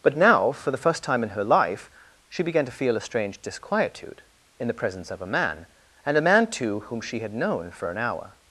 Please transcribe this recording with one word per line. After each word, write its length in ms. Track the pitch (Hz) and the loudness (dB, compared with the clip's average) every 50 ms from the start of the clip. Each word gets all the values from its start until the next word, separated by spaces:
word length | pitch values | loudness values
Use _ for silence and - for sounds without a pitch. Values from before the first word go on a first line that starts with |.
| - | 4
But 140 | 139 139 | 4 6
now, 340 | 151 180 226 226 98 98 117 | 8 8 8 8 6 4 0
for 200 | 139 - - 147 | -2 -2 -2 -2
the 60 | 131 | -2
first 260 | 131 - 165 160 - - | 2 0 0 0 0 -2
time 200 | - 135 120 113 | -2 0 0 0
in 60 | 104 | -2
her 140 | 98 107 101 | -2 -4 2
life, 460 | 110 147 185 127 85 95 - - - _ - - - _ _ _ | 4 4 4 4 2 -2 -8 -10 -20 _ -20 -20 -20 _ _ _
she 160 | _ - - 175 | _ -4 -4 -4
began 220 | 170 165 160 143 | 0 2 0 0
to 60 | 127 | 0
feel 260 | 117 - 135 123 113 | -4 -2 0 0 0
a 40 | 107 | 0
strange 400 | - - - 117 104 98 95 - | -4 -4 -4 -2 -2 -2 -6 -10
disquietude 840 | - 101 - - - - 196 214 170 101 - - - - - - _ _ _ _ _ _ _ _ | -12 -12 -12 -12 -6 -2 0 0 0 -2 -4 -10 -16 -16 -16 -18 _ _ _ _ _ _ _ _
in 80 | 131 | -6
the 60 | 120 117 | -6 -4
presence 380 | - 120 104 90 95 87 - | -2 -4 -4 -4 -6 -10 -10
of 100 | 95 90 | -10 -10
a 60 | 92 | -8
man, 400 | 92 123 170 170 98 76 78 82 _ _ _ _ _ _ _ _ | -4 -4 -2 -2 -4 -6 -8 -14 _ _ _ _ _ _ _ _
and 120 | 143 147 | 2 2
a 40 | 151 | 4
man, 260 | 156 175 196 220 233 | 4 6 6 6 4
too, 340 | 226 - - 127 110 101 107 - | 2 -2 -4 -2 -2 -2 -4 -6
whom 140 | - 120 113 | -6 -8 -8
she 180 | 107 - - 113 | -6 -6 -6 -6
had 140 | 113 104 107 | -6 -6 -4
known 380 | 117 160 208 185 98 85 87 | -4 -2 -2 -2 -4 -6 -8
for 200 | 82 - 95 85 | -10 -8 -6 -6
an 60 | 87 | -4
hour. 380 | 107 120 120 95 - - - - _ _ _ | -4 -4 -4 -4 -6 -8 -14 -20 _ _ _